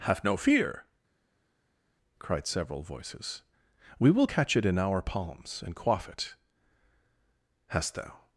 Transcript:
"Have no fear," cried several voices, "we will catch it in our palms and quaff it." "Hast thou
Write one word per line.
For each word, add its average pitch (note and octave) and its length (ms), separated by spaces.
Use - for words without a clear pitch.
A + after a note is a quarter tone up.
"Have - 220
no G2+ 120
fear," C4 500
cried D#2+ 280
several D2 340
voices, - 640
"we B2+ 120
will C4 160
catch - 300
it G#2+ 120
in F2+ 100
our F#2+ 240
palms - 640
and - 120
quaff G#2+ 320
it." - 280
"Hast - 260
thou - 260